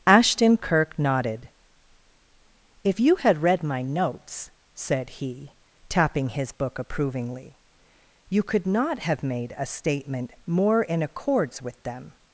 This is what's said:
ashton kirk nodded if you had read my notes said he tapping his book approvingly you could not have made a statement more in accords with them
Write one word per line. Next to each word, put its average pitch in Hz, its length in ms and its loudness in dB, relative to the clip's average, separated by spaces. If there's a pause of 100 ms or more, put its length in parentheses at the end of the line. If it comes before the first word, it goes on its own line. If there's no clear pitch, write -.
ashton 226 500 6
kirk 156 400 0
nodded 127 520 -2 (1300)
if 196 160 0
you 302 160 6
had 170 260 2
read 175 200 4
my 139 200 -2
notes 139 680 -4 (240)
said - 360 -4
he 135 420 -10 (360)
tapping 147 420 0
his 135 220 -6
book - 260 -6
approvingly 127 800 -6 (720)
you 202 140 0
could 202 240 -2
not 247 340 0
have 156 220 -2
made 123 360 -4
a 139 80 -4
statement 139 680 -4 (140)
more 202 360 2
in 165 200 -2
accords 170 600 -2
with 123 220 -12
them 127 300 -10 (200)